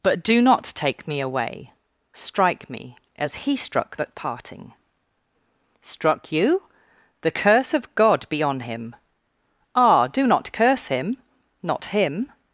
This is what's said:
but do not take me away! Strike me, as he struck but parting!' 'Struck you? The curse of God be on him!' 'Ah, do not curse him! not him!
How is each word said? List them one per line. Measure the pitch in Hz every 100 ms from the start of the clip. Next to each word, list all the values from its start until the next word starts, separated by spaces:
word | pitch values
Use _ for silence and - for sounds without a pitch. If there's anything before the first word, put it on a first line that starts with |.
but | 196 175
do | 214 233
not | 247 247 -
take | - 147 - -
me | 143
away! | 135 127 117 - - _ _ _ _
Strike | - - - 180 - -
me, | 123 123 - _ -
as | 147 -
he | -
struck | 185 - 131 -
but | - 120
parting!' | - 143 110 - - - _ _ _ _ _ _ _ _ _ _ _
'Struck | - - 160 131 -
you? | 156 214 381 _ _ _ _ _ _
The | 165
curse | - 202 226 262
of | 302 -
God | - 220 147 -
be | 151
on | 151 131
him!' | 120 113 117 - _ _ _ _ _ _ _
'Ah, | - 240 165 -
do | 262 262
not | 170 -
curse | - 240 269 -
him! | 127 160 262 _ _ _ _
not | 170 139 -
him! | 208 165 156 277 _ _